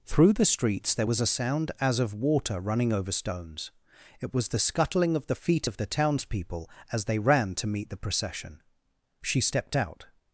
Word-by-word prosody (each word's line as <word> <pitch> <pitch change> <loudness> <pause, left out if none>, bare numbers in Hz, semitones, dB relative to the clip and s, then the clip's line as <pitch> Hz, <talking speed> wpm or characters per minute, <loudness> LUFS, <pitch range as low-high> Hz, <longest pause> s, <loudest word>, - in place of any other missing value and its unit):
Through 170 +8 +7
the 220 0 +3
streets 105 - +2
there 110 -2 -1
was 120 +1 0
a 120 - +2
sound 140 +8 0
as 130 -2 +2
of 120 -5 0
water 130 -3 0
running 110 +5 0
over 95 -2 -2
stones. 85 -3 -5 0.5
It - - -7
was 125 -6 0
the 115 - -2
scuttling 165 - +2
of 150 -2 -3
the - - -1
feet 165 -7 0
of 125 - -5
the 105 - -4
townspeople 105 - -2 0.2
as 110 -3 -2
they 110 -1 -1
ran 115 -5 +3
to 110 - -2
meet 105 0 -4
the 100 - -10
procession. 90 -5 -4 0.6
She - - 0
stepped - - 0
out. - - -3
115 Hz, 190 wpm, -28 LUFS, 100-140 Hz, 0.6 s, Through